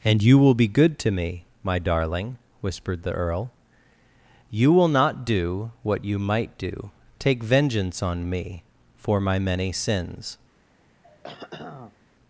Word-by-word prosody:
"And 110 -1 +3
you 130 +5 +9
will 140 -2 +7
be 120 0 +4
good 150 +8 +4
to 110 - 0
me, 90 -2 -5 0.2
my 95 -2 -1
darling?" 85 +7 -3 0.2
whispered 90 -2 -6
the - - -4
earl. 90 +8 -4 1.0
"You 125 +9 +4
will 180 -1 +6
not 130 -3 +2
do 100 0 -2
what 105 -1 -2
you 100 0 -3
might 105 +3 -3
do - - -9 0.3
take 130 -4 0
vengeance 110 -7 +1
on 85 -2 -4
me 90 0 -7 0.4
for 105 -2 0
my 95 -1 0
many 95 -1 -2
sins?" 90 0 -4
100 Hz, 135 wpm, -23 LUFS, 90-120 Hz, 1.0 s, you